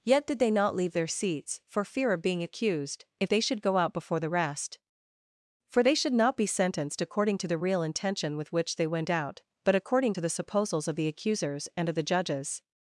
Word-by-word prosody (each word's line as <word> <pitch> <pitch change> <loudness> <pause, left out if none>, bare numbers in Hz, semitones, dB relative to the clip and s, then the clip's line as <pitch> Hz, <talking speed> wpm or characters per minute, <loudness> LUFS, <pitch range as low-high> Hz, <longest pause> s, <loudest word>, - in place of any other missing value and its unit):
Yet 270 +5 +5
did 290 -4 -2
they 245 -4 +4
not 205 -1 +3
leave 180 -2 -1
their 165 -1 0
seats, 165 -4 -3
for 205 -1 -2
fear 260 +3 0
of 175 -3 0
being 180 -2 0
accused, 170 - -3
if 195 -2 0
they 210 +3 +3
should 235 -1 +1
go 195 -2 +2
out 170 -3 +2
before 170 -1 -2
the 160 -1 -3
rest; 170 - -1 0.9
for 245 - +4
they 265 +4 +6
should 305 -2 +2
not 245 +3 +4
be 215 - +2
sentenced 180 -7 0
according 205 +4 +1
to 185 -2 -4
the 170 - +1
real 180 +1 0
intention 160 -1 -2
with 155 +1 -8
which 170 0 0
they 165 - +1
went 165 0 -2
out, 160 -6 -2 0.2
but 195 -1 +6
according 250 +4 +2
to 185 -3 -4
the 170 -1 -1
supposals 180 -2 -1
of 160 - -3
the 155 -1 0
accusers 160 -5 -2
and 170 -1 0
of 165 - -1
the 160 - 0
judges. 155 -4 -1
180 Hz, 225 wpm, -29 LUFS, 160-210 Hz, 0.9 s, they